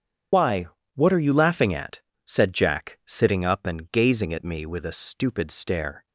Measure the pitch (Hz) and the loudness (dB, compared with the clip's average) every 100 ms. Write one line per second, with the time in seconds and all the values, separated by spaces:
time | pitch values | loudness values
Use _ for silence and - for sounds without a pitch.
0 | _ _ _ 190 147 98 87 _ _ - | _ _ _ 2 4 0 -4 _ _ 0
1 | 165 185 143 143 160 170 110 76 - - | 2 4 2 4 2 2 0 -2 -8 -16
2 | _ _ - - 101 - 87 76 - - | _ _ -4 2 2 2 0 0 -8 -18
3 | - - 110 98 90 98 95 82 80 113 | -4 2 2 2 0 -2 -4 -8 -4 0
4 | 123 117 90 82 87 82 78 85 82 - | 2 2 -2 -6 -6 -6 -6 -8 -4 -4
5 | - - 131 - 80 - - 87 76 - | -4 -2 -4 -4 -4 -4 -2 -4 -4 -10
6 | _ | _